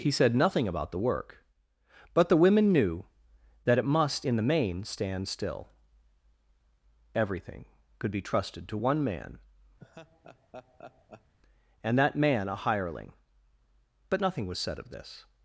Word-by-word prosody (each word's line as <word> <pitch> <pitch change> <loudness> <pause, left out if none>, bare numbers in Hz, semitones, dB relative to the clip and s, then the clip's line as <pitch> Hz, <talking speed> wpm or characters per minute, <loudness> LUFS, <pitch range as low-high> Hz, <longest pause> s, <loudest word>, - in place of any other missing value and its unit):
He 150 - +1
said 140 -4 +4
nothing 140 - +3
about 85 -3 -5
the - - -6
work, - - -3 0.7
but 170 +1 +6
the 180 - +6
women 200 +5 +7
knew 95 - +2 0.6
that 120 0 +5
it 125 - +2
must 150 0 +1
in 125 -5 0
the 110 - 0
main 110 - 0
stand 95 -3 -5
still. - - -6 1.5
Everything 100 -5 -4 0.3
could 105 - -4
be 100 - -3
trusted 90 0 -4
to 110 - -6
one 130 +8 +1
man, 75 - -6 2.4
and 115 +4 +1
that 145 +2 +3
man 140 -10 +2
a - - -4
hireling. 90 -7 -3 1.0
But 190 +1 0
nothing 180 - -2
was 90 -1 -6
said - - -4
of - - -14
this. - - -16
120 Hz, 140 wpm, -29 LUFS, 95-150 Hz, 2.4 s, women